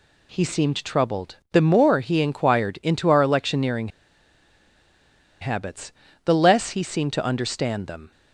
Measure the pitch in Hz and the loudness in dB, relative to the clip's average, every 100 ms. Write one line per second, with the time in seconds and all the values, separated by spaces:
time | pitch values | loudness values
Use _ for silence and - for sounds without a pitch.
0 | _ _ _ - 180 - 147 139 - 143 | _ _ _ -4 -2 0 -2 -2 -4 -2
1 | 120 101 90 - _ 170 160 190 294 160 | -2 -4 -10 -18 _ 2 4 4 4 2
2 | 131 165 147 139 139 120 101 - 160 165 | 0 0 0 0 2 2 0 -4 -4 0
3 | 170 147 139 143 - 139 131 117 110 _ | 4 4 4 0 0 -4 -2 -4 -8 _
4 | _ _ _ _ _ _ _ _ _ _ | _ _ _ _ _ _ _ _ _ _
5 | _ _ _ _ 135 107 92 - - _ | _ _ _ _ -6 -6 -6 -14 -20 _
6 | _ _ - 165 175 220 - 190 175 - | _ _ 0 4 6 4 0 -8 -6 -4
7 | 147 147 - 123 120 - 127 107 90 82 | -4 -4 -4 -4 -4 -6 -6 -6 -8 -14
8 | 78 _ _ | -18 _ _